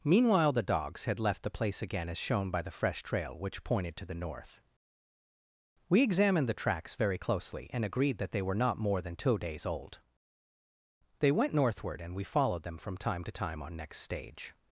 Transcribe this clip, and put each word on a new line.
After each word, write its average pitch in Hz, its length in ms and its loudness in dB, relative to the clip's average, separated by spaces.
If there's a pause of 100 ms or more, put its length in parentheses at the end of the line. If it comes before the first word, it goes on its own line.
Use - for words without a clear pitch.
Meanwhile 175 500 6
the 120 100 2
dogs 80 420 0
had 104 140 0
left 107 240 0
the - 80 -2
place 107 300 -2
again, 90 280 -4
as 85 80 -4
shown 98 320 0
by 87 140 0
the 92 140 -8
fresh - 260 0
trail, 73 340 -4
which 90 260 -4
pointed 90 340 -2
to - 80 -8
the 85 100 -6
north. - 460 -8 (1300)
We 202 120 8
examined 190 480 4
the - 140 -4
tracks 85 320 -2
very 98 220 2
closely, - 540 -2
and 117 140 0
agreed 123 320 0
that 98 140 -4
they 104 100 0
were 95 160 0
not 117 220 0
more 101 220 2
than 87 140 -6
two 120 220 2
days 85 280 -6
old. - 340 -4 (1200)
They 143 120 4
went 240 220 2
northward, 113 480 0
and 87 140 -8
we 95 80 -4
followed 101 400 0
them 82 160 -8
from 95 180 -6
time 87 280 -4
to - 60 -10
time 80 300 -6
on 80 140 -8
next 80 240 -8
stage. - 540 -8 (220)